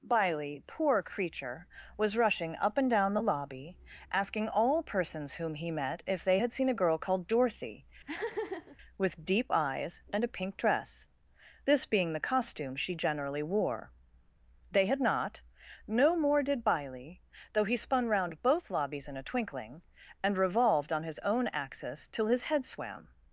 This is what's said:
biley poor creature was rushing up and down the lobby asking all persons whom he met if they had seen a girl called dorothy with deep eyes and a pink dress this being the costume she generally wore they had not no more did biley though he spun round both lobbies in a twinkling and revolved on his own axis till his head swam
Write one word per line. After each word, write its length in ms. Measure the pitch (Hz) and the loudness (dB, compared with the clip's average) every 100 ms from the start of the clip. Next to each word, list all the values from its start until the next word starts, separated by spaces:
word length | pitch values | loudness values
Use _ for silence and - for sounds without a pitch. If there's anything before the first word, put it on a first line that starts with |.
biley 600 | - 233 190 156 147 147 | 2 2 4 0 -4 -8
poor 380 | - - 311 220 | -12 0 2 2
creature 640 | - - 175 - 131 143 175 - - | 0 -4 -4 -4 -8 -8 -12 -20 -18
was 220 | - 214 214 | -2 0 4
rushing 380 | 220 - 165 - | 2 2 -4 0
up 220 | 208 285 | 0 2
and 100 | 262 | 2
down 240 | 220 196 | 4 4
the 80 | 208 | 2
lobby 560 | 214 147 143 131 147 185 - - - | 0 0 -4 -10 -14 -16 -20 -20 -4
asking 380 | 190 196 214 214 | -2 -2 -2 0
all 320 | 208 233 320 | 2 2 2
persons 520 | 320 202 170 160 143 | 0 -2 -2 -4 -6
whom 200 | - 165 | -4 -6
he 160 | 151 170 | -4 -4
met 320 | 156 135 165 - | -2 -4 -4 -4
if 160 | 190 | -2
they 160 | - 190 | 2 2
had 160 | 240 | 2
seen 160 | - 262 | 0 0
a 100 | 226 | 2
girl 160 | 175 160 | 2 2
called 320 | - 185 175 | 0 -2 2
dorothy 560 | 226 247 - 120 104 - - - 330 427 381 403 339 - - - - | 2 2 0 -12 -12 -20 -20 -10 -6 -4 -4 -6 -8 -10 -20 -20 -2
with 260 | 190 - | -2 -2
deep 280 | 156 220 - | 0 0 2
eyes 500 | 165 143 135 143 - - | 0 0 -2 -6 -8 -6
and 120 | 214 | -4
a 80 | 233 | -2
pink 240 | - 185 - | -4 -8 0
dress 520 | 226 127 - - - _ _ _ - - | 2 2 0 -6 -8 _ _ _ -20 -6
this 220 | - 285 - | 2 4 4
being 260 | 208 170 | 0 0
the 80 | 156 | -2
costume 560 | - 262 247 - 139 135 | 0 0 0 -2 -4 -4
she 180 | - | -4
generally 480 | 170 165 151 139 147 | 0 0 0 -2 -2
wore 480 | 151 208 165 113 - - - - _ _ _ - - | 0 0 0 -2 -8 -20 -20 -20 _ _ _ -20 -2
they 160 | 202 190 | 2 2
had 140 | 269 | 2
not 420 | 240 135 160 - - _ - - - | 2 2 -2 -6 -20 _ -20 -18 -4
no 280 | 220 294 349 | 2 4 4
more 280 | 285 294 | 2 2
did 200 | 277 269 | 2 0
biley 540 | 226 165 139 127 135 180 _ - - | 2 0 -2 -10 -12 -18 _ -20 -2
though 140 | 214 202 | 0 2
he 100 | 233 | 0
spun 300 | - 262 240 | 2 0 2
round 340 | 202 180 160 | 2 0 0
both 300 | 247 330 - | 2 2 0
lobbies 380 | 175 139 143 139 | -2 -2 -4 -6
in 80 | 135 | -8
a 80 | |
twinkling 580 | - 247 214 135 110 156 _ - - - | -4 -4 -2 -6 -8 -14 _ -20 -20 -4
and 160 | 202 190 | 0 2
revolved 540 | 190 202 240 156 143 | 2 4 6 4 2
on 100 | 156 | -2
his 160 | 165 151 | -2 -4
own 240 | 196 233 240 | 0 0 0
axis 580 | 147 135 - 127 147 - | -2 -4 -4 -4 -4 -4
till 220 | - 214 | -2 2
his 160 | 247 | 2
head 200 | - 302 | 2 0
swam 440 | 254 - 113 90 76 - - | 0 -4 -8 -10 -16 -20 -20